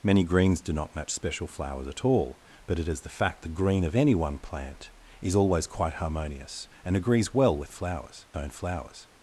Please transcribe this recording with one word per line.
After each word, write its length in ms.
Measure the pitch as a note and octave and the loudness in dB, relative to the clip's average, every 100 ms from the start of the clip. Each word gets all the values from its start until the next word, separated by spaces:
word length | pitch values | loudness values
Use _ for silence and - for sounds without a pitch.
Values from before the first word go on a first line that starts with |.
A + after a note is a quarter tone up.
Many 200 | G2+ G2 | 6 4
greens 380 | E2+ F2+ F#2 F2 | 6 6 6 4
do 120 | - | 0
not 220 | D2+ D2+ | -4 -4
match 160 | D#2+ D2 | -8 -8
special 360 | - E2+ - D#2+ | -6 -4 -6 -8
flowers 400 | - C#2+ C2+ C2+ | -8 -8 -8 -10
at 160 | - | -2
all, 380 | B2+ B2 B1+ C2 - - | 2 2 0 -8 -20 -20
but 140 | - E2+ | -4 -2
it 80 | E2 | -2
is 140 | D#2 | -4
the 80 | - | -8
fact 340 | - F#2+ - | -2 -2 -2
the 60 | D#2+ | -10
green 360 | E2 F#2+ F#2+ | 0 2 4
of 100 | E2+ | 2
any 200 | A2+ D3 | 4 4
one 240 | G2 D2+ C#2+ | 4 0 -4
plant 520 | - C#2+ C2+ - - - - - | -10 -10 -10 -14 -20 -20 -20 -8
is 160 | F#2+ G2 | 0 2
always 300 | G2 E2+ - | 4 2 0
quite 260 | - E2 | -2 -2
harmonious, 720 | - E2 D#2 D2+ C#2 - - - - | -2 -4 -4 -6 -8 -14 -14 -16 -12
and 120 | F2+ F#2+ | 0 0
agrees 360 | F2+ A#2 G#2 | 4 2 4
well 240 | C3 B2+ D2 | 4 4 2
with 160 | C#2+ | -6
flowers 580 | - F2+ E2+ - - - | -8 -6 -6 -10 -20 -12
own 160 | D#2 C#2+ | -8 -8
flowers! 580 | - G#2 F2 - - - _ | -8 -6 -6 -8 -16 -20 _